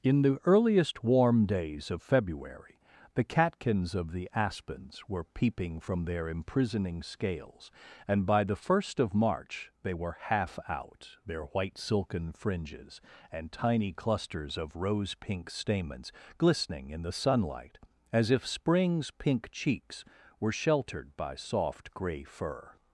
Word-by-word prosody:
In 140 +2 +6
the 135 0 +5
earliest 195 -3 +6
warm 120 -2 +7
days 80 -8 -3
of 85 -2 -4
February 85 - -1 0.3
the - - +2
catkins 125 - +2
of 90 -4 -3
the 90 0 -5
aspens - - -4
were - - -5
peeping 90 -9 -2
from 85 0 -3
their 85 -2 -3
imprisoning 90 - -1
scales, - - -6 0.4
and 100 -2 +3
by 105 +1 +5
the 100 +1 -1
first 190 -2 +1
of 120 -9 +2
March 110 -2 0
they 95 - -3
were 85 -1 -5
half - - -1
out, - - -8
their 80 -2 -6
white 95 +4 -3
silken 95 -5 -2
fringes 85 -7 -6 0.3
and 80 0 -9
tiny 115 -5 +1
clusters 75 -2 -3
of 80 -1 -7
rose 100 0 -1
pink 90 -6 -7
stamens 85 - -4 0.2
glistening 95 - +2
in 80 +2 -8
the 85 +1 -5
sunlight 95 - 0 0.3
as 115 +1 +3
if 135 -2 +4
spring's 170 -4 +2
pink 135 -6 -1
cheeks - - -3 0.3
were 110 +1 +1
sheltered 110 - 0
by - - -5
soft, - - -3
gray 80 -7 -5
fur. - - -9
100 Hz, 140 wpm, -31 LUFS, 85-125 Hz, 0.4 s, warm